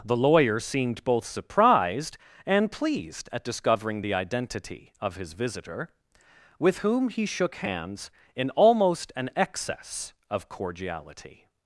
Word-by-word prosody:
The 120 Hz, -, 0 dB
lawyer 135 Hz, -4 st, +6 dB
seemed 125 Hz, -1 st, -3 dB
both 120 Hz, -3 st, +1 dB
surprised 145 Hz, +6 st, +3 dB, 0.3 s
and 200 Hz, +2 st, +3 dB
pleased 295 Hz, +4 st, -4 dB
at 120 Hz, -, -6 dB
discovering 110 Hz, -3 st, -1 dB
the 105 Hz, -1 st, -3 dB
identity 115 Hz, +7 st, -5 dB
of 100 Hz, -3 st, -4 dB
his 90 Hz, -5 st, -10 dB
visitor, 120 Hz, +2 st, -6 dB, 0.7 s
with 180 Hz, +5 st, +3 dB
whom 245 Hz, +5 st, +1 dB
he 220 Hz, 0 st, -3 dB
shook 185 Hz, -3 st, -1 dB
hands 95 Hz, 0 st, -6 dB, 0.2 s
in 130 Hz, +1 st, -2 dB
almost 200 Hz, -, +5 dB
an 130 Hz, 0 st, -5 dB
excess -, -, -3 dB, 0.2 s
of -, -, -5 dB
cordiality. 85 Hz, -5 st, -10 dB
125 Hz, 130 wpm, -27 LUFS, -, 0.7 s, lawyer